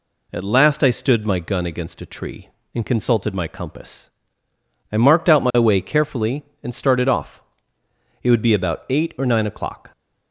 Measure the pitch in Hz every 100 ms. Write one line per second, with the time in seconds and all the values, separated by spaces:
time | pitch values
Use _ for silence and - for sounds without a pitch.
0 | _ _ _ 95 98 120 147 143 135 117
1 | - 117 107 92 85 95 87 85 82 -
2 | 87 - 85 - - _ _ 120 110 117
3 | - 113 104 92 85 - 85 64 - -
4 | - _ _ _ _ _ _ _ _ 107
5 | 123 160 - 151 120 120 113 98 - 147
6 | 151 123 110 139 _ _ 127 - 139 127
7 | 127 98 - - _ _ _ _ _ _
8 | _ _ 123 117 113 101 87 80 - 139
9 | 165 - 131 113 107 - - - - _
10 | _ _ _